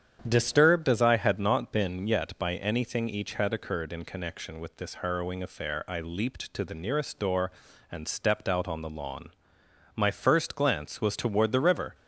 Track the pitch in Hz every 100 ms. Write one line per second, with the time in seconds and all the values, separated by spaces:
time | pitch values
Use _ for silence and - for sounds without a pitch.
0 | _ - 117 120 - 147 156 175 147 113
1 | 120 117 110 98 101 127 123 110 95 90
2 | 101 104 80 - 87 90 101 117 123 120
3 | 113 104 101 - 101 107 - 87 80 85
4 | 85 92 85 - - 80 82 - 85 -
5 | 90 90 87 92 92 - 78 76 - 87
6 | 82 87 117 - - - 85 80 92 147
7 | 143 - 98 92 92 - - - _ 80
8 | 78 - 107 104 - 90 87 80 78 78
9 | 71 69 - _ _ _ _ _ _ -
10 | 104 - - 160 - - 143 82 76 -
11 | 107 - 117 101 110 127 160 147 69 -